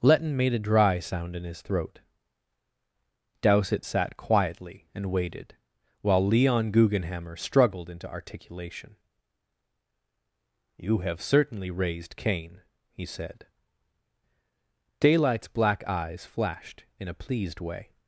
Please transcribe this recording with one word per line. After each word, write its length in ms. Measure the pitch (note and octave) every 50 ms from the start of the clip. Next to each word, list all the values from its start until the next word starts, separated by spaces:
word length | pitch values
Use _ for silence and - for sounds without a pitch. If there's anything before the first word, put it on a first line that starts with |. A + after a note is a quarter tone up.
| -
Letton 320 | C3+ D#3 C#3 D#3+ D#3+ C#3+
made 180 | C3 B2+ C3 A#2+
a 60 | A2+
dry 380 | G#2 G#2+ A2 A2 G#2+ G2 F#2
sound 380 | F2+ - - F#2+ F2 E2+ F2 F2
in 80 | F2 F2
his 180 | F2 E2+ -
throat. 380 | - - G2+ F2 D#2+ - _ - _ _ _ _ _ _ _ _ _ _ _ _ _ _ _ _ _ _ _ _ _ _ _ _ _ _ _ _
Dowsett 440 | - G#2+ G2+ G#2 G2+ - G#2 G2
sat 340 | - - - G2 F2+ - -
quietly 720 | - - - A2 G2+ F#2+ E2+ F2 - F2+ F2 E2+ - _ _ _
and 160 | G#2 G2 F#2+
waited, 440 | F#2 F#2 F2+ E2+ - E2 - - - _ _ _ _ _ _ _ _ _
while 220 | - G#2 F#2+ F#2 F#2+
Leon 460 | G2+ A2 A#2 C3 C3+ B2 A#2 A2 G#2+
Guggenhammer 680 | G2+ A2+ A2+ G#2 G2+ G2 E2+ E2+ F2+ E2+ E2+ E2+ E2
struggled 540 | - - - - C3+ B2+ A2 F#2 F2+ E2+ E2+
into 180 | F2 F2 - C2+
articulation. 840 | E2+ F2 - - - G2 - - E2+ F2+ F2 E2+ - - - - - _ _ _ _ _ _ _ _ _ _ _ _ _ _ _ _ _ _ _ _ _ _ _ _ _ _ _ _ _ _ _ _ _ _ _ _
"You 220 | - - F#2+ A2+ G2
have 220 | F2 F2+ E2+ E2+
certainly 500 | - - - D3 C#3+ _ A#2 G2+ F#2+ F#2
raised 440 | F2 F#2 F#2 F2 E2+ E2+ E2+ - -
Cain," 460 | - - A2+ G2 E2+ E2 E2 F2 F#2 _ _ _ _ _ _
he 160 | _ - F2+
said. 420 | - - - E2+ - - _ - _ _ _ _ _ _ _ _ _ _ _ _ _ _ _ _ _ _ _ _ _ _ _ _ _ _ _ _ _ _ _
Daylight's 480 | - D3 D#3+ E3 D3+ C3 A#2 G#2+ - -
black 340 | _ A#2 A2 G#2 G2+ - -
eyes 400 | - F#2+ F2 E2 E2 E2+ - -
flashed 600 | - _ A2+ A2 F#2 D2 - - - - - - _ _ _
in 80 | G2+ F2
a 60 | E2
pleased 440 | _ - - C3 A#2 G2 E2+ D#2+ -
way. 320 | F2 E2 E2+ F#2+ - _ _ _ _